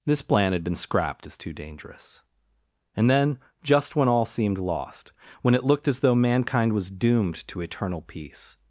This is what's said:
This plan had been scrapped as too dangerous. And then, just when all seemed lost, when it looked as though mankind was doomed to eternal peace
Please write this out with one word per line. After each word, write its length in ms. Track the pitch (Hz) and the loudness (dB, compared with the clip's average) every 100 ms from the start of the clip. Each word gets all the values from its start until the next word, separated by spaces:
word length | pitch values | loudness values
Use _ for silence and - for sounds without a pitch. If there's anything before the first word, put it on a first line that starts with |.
This 160 | - 147 | 0 -2
plan 320 | - 117 98 | 2 2 4
had 100 | 90 | 0
been 120 | 85 | -2
scrapped 500 | 85 - 101 78 71 | -4 -2 0 -2 -6
as 120 | - - | -14 -12
too 160 | 85 | -12
dangerous. 680 | 76 76 76 - - - - _ _ _ _ _ _ _ | -10 -12 -14 -16 -18 -20 -20 _ _ _ _ _ _ _
And 140 | - 117 | 0 4
then, 300 | 139 143 131 _ _ | 4 2 -2 _ _
just 320 | 135 143 - | 2 2 2
when 120 | 151 131 | 0 2
all 180 | 120 | 2
seemed 320 | 113 - 104 95 | 0 0 0 0
lost, 540 | 90 80 - - - _ - - | -2 -4 -6 -14 -20 _ -20 -2
when 140 | 123 | 2
it 80 | 123 | 2
looked 240 | 131 143 - | 4 2 0
as 120 | 123 | 2
though 160 | 127 | 2
mankind 580 | 120 123 123 123 127 113 | 4 2 2 0 0 2
was 180 | 107 95 | 0 -4
doomed 560 | 95 117 120 95 80 - | 0 2 2 0 -4 -10
to 140 | - | -8
eternal 400 | 85 - 95 87 | -8 -6 -4 -4
peace 560 | - 85 73 - - - _ | -8 -14 -12 -14 -18 -20 _